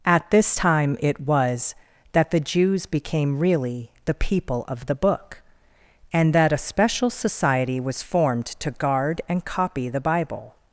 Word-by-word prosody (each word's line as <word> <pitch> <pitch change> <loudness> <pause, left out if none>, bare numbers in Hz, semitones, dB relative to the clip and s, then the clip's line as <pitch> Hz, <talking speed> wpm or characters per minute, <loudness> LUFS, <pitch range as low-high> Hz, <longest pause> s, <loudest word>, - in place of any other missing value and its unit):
At 175 -2 +3
this 210 0 +5
time 155 -6 +2
it 145 -1 0
was 125 -4 0 0.4
that 165 -1 +3
the 170 - +3
Jews 180 +4 +1
became 145 -2 -2
really 125 -9 0
the 160 - 0
'People 135 - -3
of 130 -1 -8
the 145 - -1
Book,' 195 +9 -1 0.7
and 165 -1 +4
that 160 -2 +5
a - - +3
special 225 - +1
society 130 - 0
was 130 0 -4
formed 135 -10 0
to 150 +5 -6
guard 140 +4 -1
and 175 +1 -2
copy 180 -11 -3
the 140 +2 -4
Bible. 160 +1 -3
150 Hz, 155 wpm, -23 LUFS, 130-175 Hz, 0.7 s, this